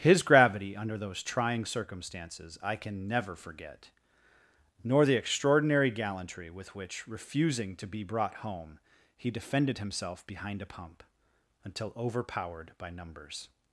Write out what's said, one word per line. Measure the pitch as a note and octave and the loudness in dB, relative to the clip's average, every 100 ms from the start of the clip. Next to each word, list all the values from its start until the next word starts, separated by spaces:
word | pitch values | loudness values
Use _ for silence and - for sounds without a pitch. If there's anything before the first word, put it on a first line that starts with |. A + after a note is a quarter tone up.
His | D3+ F3 | 8 6
gravity | - C#3 B2 G2+ G2 | 10 10 10 6 -8
under | G2 A2 G#2+ | -6 -6 -6
those | G2+ F#2 | -6 -6
trying | - - A#2 A#2 | -4 0 0 0
circumstances, | G#2+ A#2+ G#2 F#2 - F#2 E2+ - E2 E2 | -2 -6 -6 -10 -12 -12 -12 -14 -14 -8
I | G2 | -6
can | G#2+ G#2+ G2 G2 | -4 -6 -6 0
never | A#2+ G2 | 0 -2
forget, | E2+ - D#2+ D#2 - - _ _ _ _ _ _ _ _ _ | -10 -12 -14 -14 -16 -20 _ _ _ _ _ _ _ _ _
nor | A#2 C#3 | 2 6
the | C#3+ | 6
extraordinary | A#2+ - - C#3 D3+ D3+ C#3+ C3+ | 4 0 2 6 6 6 4 2
gallantry | A2 G#2 F#2 F2+ - E2 | 0 -4 -4 -8 -12 -12
with | F2+ F#2+ | -12 -12
which, | G2+ F2+ - - | -10 -10 -10 -10
refusing | A2 - C#3 D#3+ B2 G2 | -12 -4 2 2 0 -4
to | F2+ | -8
be | G2+ G#2+ | -10 -8
brought | F#2 A2+ G2+ - | -4 0 -2 -2
home, | A2 F#2 D#2+ D#2 _ _ _ | -8 -8 -10 -18 _ _ _
he | _ B2 | _ -6
defended | A2+ - C#3 C#3 A#2+ | -4 -2 0 2 -2
himself | G#2 - F#2 F2+ | -6 -6 -8 -10
behind | - F#2 G2+ G2+ | -12 -10 -8 -8
a | |
pump, | F#2 - E2+ E2+ - _ _ _ _ _ | -10 -12 -16 -18 -20 _ _ _ _ _
until | G2+ - G#2+ - | -14 -8 -8 -4
overpowered | A#2+ A#2+ A#2 A2+ F2+ E2 D#2+ _ | -2 -2 -2 -4 -6 -10 -14 _
by | F2 | -10
numbers. | F2 E2 D2+ D2+ - - _ _ | -10 -12 -14 -14 -14 -16 _ _